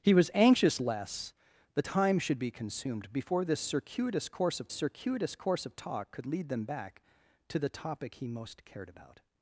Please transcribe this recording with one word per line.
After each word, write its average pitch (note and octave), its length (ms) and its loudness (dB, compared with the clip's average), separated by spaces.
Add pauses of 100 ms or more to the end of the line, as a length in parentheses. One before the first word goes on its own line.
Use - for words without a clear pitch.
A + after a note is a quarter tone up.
He G3+ 140 6
was F3+ 180 6
anxious G#3+ 480 8
less A2 520 -4 (400)
the C#3 100 0
time G3 380 4
should C#3+ 200 0
be B2 120 -2
consumed G#2+ 640 -6
before F3+ 320 -2
this D#3+ 160 0
circuitous G3+ 720 -4
course - 280 -2
of - 140 -10
circuitous G#3 680 -4
course F#3 260 -2
of - 140 -12
talk A#2+ 340 -8
could - 140 -12
lead D3+ 240 -4
them A#2 160 -4
back A2 380 -10 (460)
to E3 100 -4
the C#3 100 -2
topic C#3 460 -8
he B2+ 120 -8
most A#2 380 -10
cared F#2+ 240 -14
about. - 320 -20 (200)